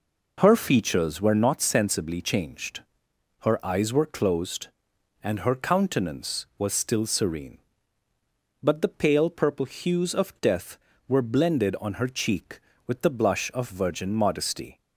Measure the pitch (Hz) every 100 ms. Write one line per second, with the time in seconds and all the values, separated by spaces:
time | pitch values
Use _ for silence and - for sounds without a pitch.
0 | _ _ _ - 190 226 - 127 - 95
1 | 82 82 104 107 120 156 - 123 104 -
2 | 78 87 - 107 76 64 - - _ _
3 | _ _ _ _ 110 113 95 92 107 131
4 | 156 - 101 85 92 - - _ _ _
5 | _ _ 104 107 110 131 - 185 196 -
6 | 87 67 - - - _ 101 - - 110
7 | 110 - 98 78 67 - _ _ _ _
8 | _ _ _ _ _ _ 135 156 208 _
9 | 160 147 165 - 151 143 131 - 175 175
10 | 175 - 190 _ 117 90 - - _ _
11 | - 131 117 127 170 151 101 92 107 95
12 | 127 - - 92 _ - _ _ - 113
13 | 175 120 107 92 - 131 120 92 92 78
14 | 92 110 101 82 - - 117 - _